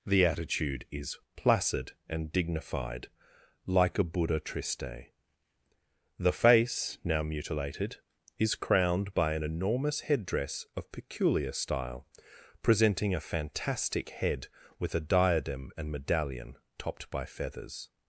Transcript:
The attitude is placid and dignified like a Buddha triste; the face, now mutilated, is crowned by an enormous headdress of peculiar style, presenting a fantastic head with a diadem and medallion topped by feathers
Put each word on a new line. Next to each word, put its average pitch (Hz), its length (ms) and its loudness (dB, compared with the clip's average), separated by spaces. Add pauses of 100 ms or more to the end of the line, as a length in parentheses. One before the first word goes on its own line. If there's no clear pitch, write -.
The 98 220 6
attitude 76 640 -2
is 71 300 -8 (160)
placid 92 560 0 (180)
and 80 220 -4
dignified 76 760 -2 (600)
like 92 320 4
a 101 40 4
Buddha 82 360 0
triste; - 720 -8 (1080)
the 87 140 4
face, - 720 4
now 78 180 2
mutilated, 78 760 -4 (400)
is 110 180 2
crowned 92 580 2
by 78 200 2
an 78 100 -2
enormous 104 580 -2
headdress 90 720 -2
of - 180 -8
peculiar 85 600 0
style, 64 560 -4 (540)
presenting 104 520 4
a 82 60 0
fantastic - 880 -4
head 71 400 -2 (300)
with 90 180 -2
a 80 60 2
diadem 78 760 2
and 78 160 -4
medallion 69 640 -2 (220)
topped - 320 -8
by 67 160 -4
feathers 64 640 -8 (200)